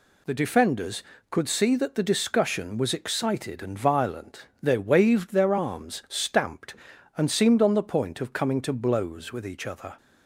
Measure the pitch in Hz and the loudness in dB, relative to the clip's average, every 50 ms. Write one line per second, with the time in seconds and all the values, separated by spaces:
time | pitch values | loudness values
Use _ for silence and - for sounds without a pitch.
0 | _ _ _ _ _ - 135 135 151 - - 240 247 202 135 101 90 92 110 - | _ _ _ _ _ -6 -2 -2 -2 2 4 4 4 4 2 -2 -4 -8 -8 -10
1 | - - - - _ _ - 170 156 - - - 208 233 262 254 269 269 _ 220 | -14 -16 -20 -20 _ _ -2 -2 0 0 0 2 2 2 2 2 0 -2 _ -2
2 | 190 190 190 - - - - 233 202 - - - 87 87 104 113 131 - - - | 0 0 0 0 -2 0 0 0 0 0 -2 -6 -6 -6 -2 -2 -2 -2 -2 -6
3 | _ - - - 233 226 208 135 - - - 87 98 95 98 98 117 143 147 143 | _ -6 -4 -2 -2 -2 -4 -4 -6 -12 -12 -10 -10 -10 -8 0 2 2 4 4
4 | 127 101 82 80 80 - - - - _ _ _ - 143 131 110 98 104 143 170 | 0 0 -4 -8 -14 -18 -20 -20 -20 _ _ _ 0 0 0 0 2 4 4 6
5 | 208 226 240 214 175 - - 190 190 196 202 202 175 123 90 80 78 82 - - | 6 6 4 2 0 0 0 2 2 2 2 0 -2 -4 -6 -8 -10 -12 -14 -14
6 | - _ - - - - - 202 143 87 80 - - - - - - - - - | -14 _ -8 -6 -6 0 0 0 0 0 -8 -14 -16 -20 -20 -20 -20 -20 -20 -20
7 | _ _ _ - 156 147 - - 214 226 233 214 220 208 208 214 202 - - 156 | _ _ _ -2 0 0 2 4 6 6 6 6 6 4 4 2 0 0 -2 -2
8 | 110 87 85 - 127 - _ - 143 135 135 131 131 - 135 120 113 123 120 113 | -2 -2 -4 -8 -8 -8 _ -2 0 0 0 0 -2 -4 -6 -2 0 0 0 0
9 | 98 85 82 82 85 - - 120 104 98 90 - - - 90 - - 95 - _ | -2 -4 -8 -12 -14 -12 -12 -10 -10 -10 -10 -10 -10 -12 -10 -12 -14 -16 -16 _
10 | _ _ _ _ _ | _ _ _ _ _